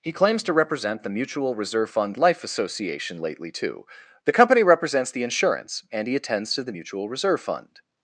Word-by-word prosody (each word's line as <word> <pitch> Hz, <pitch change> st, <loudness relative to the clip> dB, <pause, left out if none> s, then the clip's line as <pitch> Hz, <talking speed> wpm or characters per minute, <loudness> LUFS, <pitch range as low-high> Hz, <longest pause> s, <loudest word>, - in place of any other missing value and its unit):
He 165 Hz, -, -6 dB
claims 200 Hz, +6 st, +3 dB
to 180 Hz, -, -1 dB
represent 155 Hz, -10 st, 0 dB
the -, -, -6 dB
Mutual 130 Hz, +5 st, -3 dB
Reserve 110 Hz, 0 st, -2 dB
Fund 100 Hz, -1 st, -2 dB
Life 175 Hz, +1 st, +4 dB
Association -, -, -5 dB
lately, -, -, -7 dB
too. 410 Hz, 0 st, -7 dB, 0.4 s
The -, -, +3 dB
company 245 Hz, -1 st, +8 dB
represents 160 Hz, -8 st, +4 dB
the 125 Hz, -, -4 dB
Insurance 120 Hz, 0 st, -1 dB
and 105 Hz, +1 st, -4 dB
he 130 Hz, -, -1 dB
attends 110 Hz, -5 st, -2 dB
to 135 Hz, -, -2 dB
the 125 Hz, -, -9 dB
Mutual 95 Hz, +4 st, -8 dB
Reserve 135 Hz, -, 0 dB
Fund. -, -, -8 dB
135 Hz, 185 wpm, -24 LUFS, 110-175 Hz, 0.4 s, company